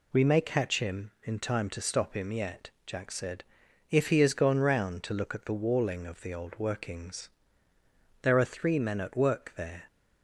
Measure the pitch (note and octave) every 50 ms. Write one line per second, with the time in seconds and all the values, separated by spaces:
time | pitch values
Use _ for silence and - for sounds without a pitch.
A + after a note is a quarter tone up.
0 | _ _ - C3 C3 C#3 D3+ D#3+ D#3+ - - D3 C3 - - - B2 G2 F#2 G2
1 | G2+ A2 _ _ - A2+ A2 G#2 - - B2 A#2 G#2 G2 - - - - - C3
2 | G#2 - - A2 F#2 G2 A2 A2+ G#2 F2+ F2 - - - _ _ _ - - F#2
3 | F#2 - - - G2 F2+ F2+ F#2 - _ _ _ _ _ _ _ _ _ - D3+
4 | D3 - E3 D3+ D3 C#3 - - D3 C3+ C3+ C3+ C3+ C#3+ C#3 B2 G2+ F#2 F2 F2
5 | - - G#2+ G2+ G2 - - G#2+ _ - G#2+ G#2 G#2 A2+ B2 B2+ A#2+ G2 F2+ F2
6 | E2+ E2+ E2+ - - F#2 F2 E2+ F2 E2+ - - G#2+ A2 G#2 - - - F2 E2
7 | E2+ F2+ - - - - _ _ _ _ _ _ _ _ _ _ _ _ _ _
8 | _ _ _ _ - C3 B2+ B2+ B2 - - - - E3 E3 D3 A#2+ G#2+ G#2 G2+
9 | F#2 G2 - B2 C3+ C#3 A#2+ - - - _ - E2+ E2+ F2 F2+ - _ _ _
10 | _ _ _ _